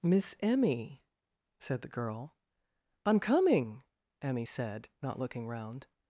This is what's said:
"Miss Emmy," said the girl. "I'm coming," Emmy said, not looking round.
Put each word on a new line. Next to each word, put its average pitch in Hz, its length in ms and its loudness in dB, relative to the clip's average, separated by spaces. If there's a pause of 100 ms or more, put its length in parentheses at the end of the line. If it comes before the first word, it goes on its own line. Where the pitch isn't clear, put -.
"Miss 180 360 2
Emmy," 196 640 0 (560)
said 127 220 -4
the 127 60 -12
girl. 120 480 -6 (680)
"I'm 214 140 6
coming," 196 640 4 (380)
Emmy 127 240 -2
said, 113 440 -6 (140)
not 131 160 -4
looking 123 280 -6
round. 117 400 -10 (240)